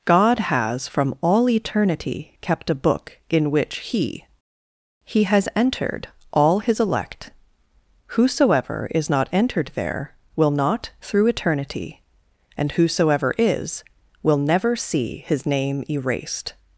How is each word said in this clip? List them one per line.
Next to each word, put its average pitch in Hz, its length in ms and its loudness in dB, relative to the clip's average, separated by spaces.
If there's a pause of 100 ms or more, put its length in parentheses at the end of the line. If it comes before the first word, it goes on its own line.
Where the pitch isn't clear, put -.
God 214 340 4
has 127 480 -2
from 139 340 0
all 214 280 4
eternity 208 920 -2
kept - 280 -4
a 156 60 2
book - 440 0 (100)
in 156 220 2
which - 260 0
he - 480 -4 (800)
he 214 220 0
has 196 320 2
entered - 500 -2 (240)
all 156 280 4
his 220 200 -2
elect. 156 520 -4 (760)
Whosoever 165 840 2
is 156 180 -2
not 135 240 0
entered 185 420 0
there 113 380 -6 (240)
will 156 140 4
not, 143 400 -2 (100)
through 208 260 0
eternity; 143 760 -4 (560)
and 147 160 -2
whosoever 156 640 2
is, - 460 -2 (400)
will 151 140 4
never 180 400 0
see - 500 -4
his 139 180 -2
name 139 460 -2
erased. - 640 -6 (240)